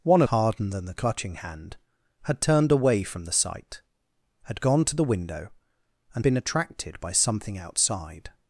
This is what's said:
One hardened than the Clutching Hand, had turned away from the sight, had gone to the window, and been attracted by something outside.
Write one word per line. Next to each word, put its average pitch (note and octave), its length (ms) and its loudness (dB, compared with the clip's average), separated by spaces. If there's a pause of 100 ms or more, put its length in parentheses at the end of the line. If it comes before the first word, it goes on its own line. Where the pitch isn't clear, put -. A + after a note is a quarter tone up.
One F3 220 6
hardened A2 460 0
than F#2+ 140 -6
the F#2 80 -10
Clutching G#2 420 -4
Hand, D#2+ 420 -12 (480)
had C#3+ 140 -2
turned D3+ 320 4
away B2+ 300 4
from F2 240 -8
the E2+ 60 -8
sight, - 500 -4 (640)
had - 180 -8
gone D3 240 4
to D3 100 -4
the D3+ 140 2
window, E2+ 400 -4 (640)
and A#2 100 -4
been B2+ 160 4
attracted - 600 -4
by E2+ 140 -8
something G#2+ 440 -2
outside. E2+ 760 -4 (180)